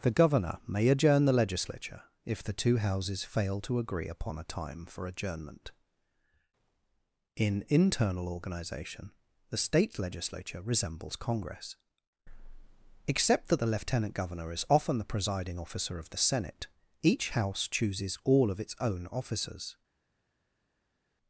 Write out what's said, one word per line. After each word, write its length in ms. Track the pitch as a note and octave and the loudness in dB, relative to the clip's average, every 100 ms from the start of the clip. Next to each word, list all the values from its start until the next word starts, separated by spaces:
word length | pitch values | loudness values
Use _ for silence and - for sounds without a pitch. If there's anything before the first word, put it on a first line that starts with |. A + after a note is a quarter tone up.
The 100 | B2+ | 4
Governor 460 | A2 E3 C#3 E2 - - | 6 6 6 2 -6 -4
may 200 | G2+ A#2 | 2 4
adjourn 380 | C#3 D3+ C#3+ | 6 6 8
the 80 | C#3 | 6
legislature, 720 | B2+ G#2+ F#2 - - - - - _ | 6 4 0 -6 -8 -12 -14 -18 _
if 160 | - A2 | -6 -6
the 120 | - | -4
two 240 | G2+ A#2+ A#2+ | 0 2 2
houses 460 | G#2 F#2+ F#2+ F#2+ | 2 -2 -2 -6
fail 380 | - A2 F#2+ G2+ | -4 -2 0 -2
to 160 | - A#2+ | -2 -2
agree 300 | A2+ F2 E2+ | -2 -4 -4
upon 320 | E2+ - D#2 | -6 -6 -6
a 40 | |
time 440 | D#2 - D2+ D#2+ E2+ | -8 -6 -6 -8 -12
for 180 | - | -8
adjournment. 680 | F#2 F#2 G2 D#2+ D2 D2+ - _ _ _ _ _ _ _ _ _ _ _ _ _ _ _ _ | -8 -6 -6 -6 -10 -12 -18 _ _ _ _ _ _ _ _ _ _ _ _ _ _ _ _
In 300 | - G#2+ G2+ - | -2 0 0 2
internal 600 | D3 F#3+ - G#2+ F2+ F2+ | 4 4 4 0 0 -4
organization, 880 | F2 F#2 F2 E2 - E2+ - - _ _ _ _ | -6 -6 -8 -6 -8 -10 -12 -14 _ _ _ _
the 60 | A2+ | -4
state 420 | - D#3 G#3+ - | 2 4 4 0
legislature 600 | F#2 E2+ - - - F#2 | -6 -4 -8 -8 -10 -8
resembles 560 | G2+ A#2 F2 D#2+ D#2 | 0 0 0 -6 -10
Congress. 600 | - - A2+ - - - - _ _ _ _ - - - - - - - - - | -6 -2 -2 -4 -10 -14 -16 _ _ _ _ -16 -14 -14 -16 -18 -20 -20 -8 -2
Except 420 | C#3 - B3 - | 0 4 2 4
that 100 | F3 | 2
the 80 | |
lieutenant 480 | A2+ A2 - B2 G#2+ | 2 0 2 0 0
governor 380 | - F2+ F2 E2 | -2 -4 -6 -6
is 160 | E2+ - | -6 2
often 300 | D3 - B2+ | 4 4 -2
the 120 | G#2 | 0
presiding 460 | A2 F#2+ G2 F2+ F2 | -2 0 -2 -4 -6
officer 400 | E2+ F#2 - F2 | -8 -6 -6 -8
of 140 | - | -8
the 60 | - | -2
senate, 500 | - C3 E2+ - - _ _ _ | 0 0 -2 -10 -16 _ _ _
each 300 | E3 B3 - | 4 4 0
house 360 | - G2 G2 - | 0 -2 -2 -4
chooses 520 | - A2 G2 G2 - | 0 -2 -2 -6 -4
all 280 | - C3+ A#2 | 4 6 6
of 80 | F#2+ | 0
its 160 | - - | -6 -4
own 280 | B2 F2+ F2 | -2 -2 -4
officers. 680 | A2+ - G#2+ - - - - _ _ _ _ _ _ _ _ _ _ _ _ _ _ | -6 -4 -6 -6 -10 -14 -14 _ _ _ _ _ _ _ _ _ _ _ _ _ _